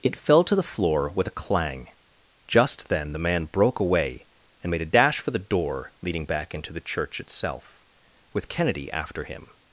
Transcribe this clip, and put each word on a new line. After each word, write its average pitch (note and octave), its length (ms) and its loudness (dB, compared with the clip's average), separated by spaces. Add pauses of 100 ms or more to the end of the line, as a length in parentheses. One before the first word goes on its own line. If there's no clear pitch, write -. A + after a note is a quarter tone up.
It B2+ 120 2
fell D#3 300 6
to G#3 100 2
the F#3+ 80 2
floor D2+ 500 0
with F#2 140 0
a - 40 -4
clang. D2+ 580 -2 (580)
Just - 420 2
then D2+ 240 -2
the D#2 60 -6
man E2+ 260 0
broke G2+ 340 2
away E2+ 460 0 (380)
and F2+ 80 -2
made E2 100 0
a E2 40 -4
dash B2 340 4
for - 100 -4
the A#2+ 100 -2
door D#2 640 -2
leading E2 240 -4
back D2+ 300 -4
into D#2 160 -8
the D#2+ 80 -8
church - 400 -6
itself, - 600 -6 (520)
with - 160 -4
Kennedy F2 440 -2
after D2+ 340 -6
him. - 220 -14 (260)